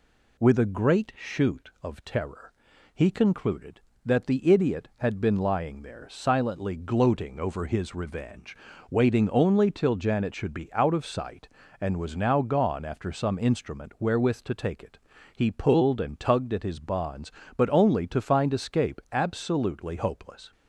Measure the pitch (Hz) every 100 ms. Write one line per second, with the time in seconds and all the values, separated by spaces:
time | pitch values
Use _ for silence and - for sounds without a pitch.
0 | _ _ _ _ 117 123 110 95 120 185
1 | 220 - - - 135 - - _ 85 76
2 | - - 71 - - _ _ _ _ -
3 | 175 - 214 175 113 71 - - _ _
4 | 117 123 - 131 156 196 165 80 - _
5 | 120 101 110 101 98 95 80 69 69 -
6 | - - - 131 120 95 98 87 85 117
7 | 123 110 73 67 92 90 82 110 87 87
8 | 82 73 64 - - - - - - 110
9 | 120 113 104 117 175 202 208 - 139 107
10 | 107 107 95 - 95 76 78 107 143 165
11 | - - 62 - - - - - 98 87
12 | 82 82 107 143 123 143 113 69 76 76
13 | 92 - 110 92 120 120 - 71 73 -
14 | 110 117 123 117 - 120 104 85 - -
15 | _ - - - 113 - - 135 135 120
16 | 76 76 - 127 123 107 101 78 76 92
17 | 80 69 78 - - - 123 156 208 113
18 | 87 131 - 139 143 135 - 165 127 -
19 | _ 123 175 - - 165 107 73 85 85
20 | - 78 - - - _